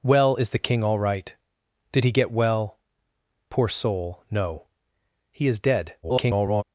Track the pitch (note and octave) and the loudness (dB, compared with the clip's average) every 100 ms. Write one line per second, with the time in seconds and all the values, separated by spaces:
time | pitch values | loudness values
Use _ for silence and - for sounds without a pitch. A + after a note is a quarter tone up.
0 | B2+ C#3 C3+ C3 B2 A#2 - A#2+ G#2+ G#2+ | 4 4 4 2 -2 -2 -2 0 0 0
1 | G2+ G2+ - - _ _ _ _ _ C#3 | 0 -2 -8 -20 _ _ _ _ _ 0
2 | B2 B2 A#2+ A2+ A2+ A2 G#2+ _ _ _ | 2 2 0 0 0 0 -4 _ _ _
3 | _ _ _ _ _ - A2+ - A#2 F#2+ | _ _ _ _ _ -2 0 0 -2 -2
4 | F2 F2+ _ G#2 F2+ D#2+ _ _ _ _ | -6 -10 _ -2 -2 -6 _ _ _ _
5 | _ _ _ - C#3 G#2+ C3+ A#2+ E2 - | _ _ _ -4 -2 0 0 0 -4 -12
6 | D#2+ B2+ B2 G2+ G2+ G#2 - | -4 0 2 0 0 -2 -2